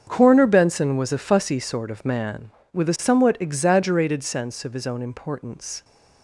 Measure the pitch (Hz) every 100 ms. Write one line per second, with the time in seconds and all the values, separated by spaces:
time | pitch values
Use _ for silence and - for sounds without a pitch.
0 | - - 254 262 262 196 170 - 147 135
1 | 131 139 - 196 - 135 - 123 113 107
2 | 131 123 107 107 117 _ _ 180 160 -
3 | - 254 247 226 160 143 175 190 185 175
4 | 160 147 - 139 120 - 131 127 127 120
5 | 123 - - 139 120 - - - _ _
6 | _ _